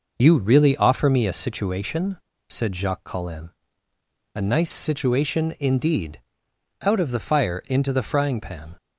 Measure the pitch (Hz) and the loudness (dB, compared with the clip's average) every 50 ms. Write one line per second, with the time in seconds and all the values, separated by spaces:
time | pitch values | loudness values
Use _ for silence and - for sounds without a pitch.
0 | _ _ _ - 127 156 170 127 95 101 123 147 147 143 135 - 104 117 131 - | _ _ _ 4 6 6 6 6 4 4 4 6 6 4 2 4 4 2 4 2
1 | - 139 135 127 113 95 87 - - 127 - - 104 92 90 92 101 - - 160 | 2 2 2 2 2 0 0 -2 -2 -2 -2 -4 -4 -2 -2 -4 -6 -4 -4 -4
2 | 180 196 190 - _ _ _ _ _ _ - - 120 104 95 90 95 95 92 - | -4 -4 -6 -8 _ _ _ _ _ _ -6 -4 -4 -4 -4 -4 -4 -4 -4 -6
3 | _ - - 92 90 87 80 80 82 82 _ _ _ _ _ _ _ _ _ _ | _ -8 -6 -6 -6 -6 -8 -8 -12 -14 _ _ _ _ _ _ _ _ _ _
4 | _ _ _ _ _ _ _ 107 98 98 113 151 175 - - - - - 147 - | _ _ _ _ _ _ _ -4 -2 0 0 0 0 -2 -2 -2 -2 -2 -2 0
5 | - 127 120 135 151 - - 160 160 160 - _ 143 131 131 127 135 165 165 110 | 0 0 2 2 0 0 -2 -2 -2 -2 -4 _ 0 0 0 2 0 0 0 -2
6 | 85 76 76 - _ _ _ _ _ _ _ _ _ _ _ _ - 196 220 202 | -4 -6 -12 -16 _ _ _ _ _ _ _ _ _ _ _ _ 0 0 0 0
7 | 175 131 120 113 - - 151 147 123 90 87 82 - - 131 135 135 139 127 131 | -2 -2 -4 -6 -2 0 0 0 2 0 -4 -6 -4 -2 -2 0 0 0 -2 -2
8 | 117 - - 143 143 143 131 110 - - 92 76 76 80 85 - _ _ _ | -2 0 -2 0 0 0 -4 -4 -6 -8 -12 -12 -12 -14 -16 -18 _ _ _